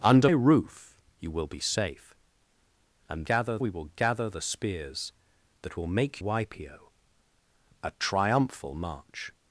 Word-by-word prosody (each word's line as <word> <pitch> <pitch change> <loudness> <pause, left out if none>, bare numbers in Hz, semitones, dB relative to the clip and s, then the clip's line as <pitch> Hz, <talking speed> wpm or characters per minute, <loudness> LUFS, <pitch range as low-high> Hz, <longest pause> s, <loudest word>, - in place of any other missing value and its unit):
Under 130 +3 +9
roof 150 0 +4 0.2
you 85 -1 -8
will 80 -2 -4
be - - -12
safe, - - -2 0.9
and 80 0 -7
gather 115 +2 +1
we 125 - -1
will 80 -6 -9
gather 115 -1 +1
the - - -9
spears 90 - -4 0.5
that - - -11
will 85 -1 -5
make 120 +4 -1
Waipio 105 +3 -5 0.9
a - - -4
triumphal 100 - +1
march." 80 -4 -9
105 Hz, 125 wpm, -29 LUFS, 85-120 Hz, 0.9 s, Under